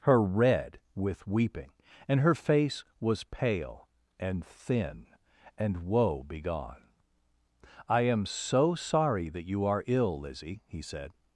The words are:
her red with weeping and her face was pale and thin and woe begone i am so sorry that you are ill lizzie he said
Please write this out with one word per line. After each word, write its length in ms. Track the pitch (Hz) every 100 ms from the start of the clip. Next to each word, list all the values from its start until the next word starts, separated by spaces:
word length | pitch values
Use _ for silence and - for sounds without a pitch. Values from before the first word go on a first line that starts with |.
her 200 | - 123
red 580 | 101 98 123 92 - - _
with 320 | - 98 - -
weeping 440 | 107 117 82 67 _ _ - -
and 140 | 135
her 120 | 156
face 500 | 160 - 147 147 - - _
was 240 | 110 107
pale 640 | - - 123 95 65 - _ _ _ _
and 240 | 92 92
thin 640 | - - - 120 101 - - _ _ _ - -
and 260 | 107 87
woe 380 | 87 113 110 71
begone 640 | 71 80 85 80 58 60 _ _ _ _ _ _ _ _ - - -
i 140 | 117
am 240 | 120 113
so 480 | 95 - - 131 160
sorry 560 | 170 - 156 156 104 82
that 160 | 87
you 180 | 85 98
are 200 | 101 101
ill 340 | - 127 110 73
lizzie 440 | 69 - 76 101
he 160 | _ 82
said 300 | - 76 71 _ _